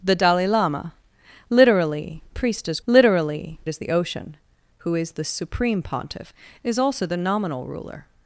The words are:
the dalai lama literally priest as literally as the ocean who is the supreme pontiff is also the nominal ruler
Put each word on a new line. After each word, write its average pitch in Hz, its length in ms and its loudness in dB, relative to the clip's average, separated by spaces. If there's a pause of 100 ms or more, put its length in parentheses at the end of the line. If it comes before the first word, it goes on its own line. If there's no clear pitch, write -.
the 185 120 2
dalai 180 320 2
lama 175 460 0 (580)
literally 170 720 4 (100)
priest - 340 -4
as 160 200 -4
literally 170 800 4
as 156 80 -8
the - 140 -10
ocean 165 440 -2 (440)
who 170 180 -2
is 165 160 -4
the 156 100 -8
supreme 208 580 -4
pontiff - 540 -10 (300)
is 233 120 -2
also 262 300 -2
the 175 100 -4
nominal 175 500 -4
ruler - 400 -12 (180)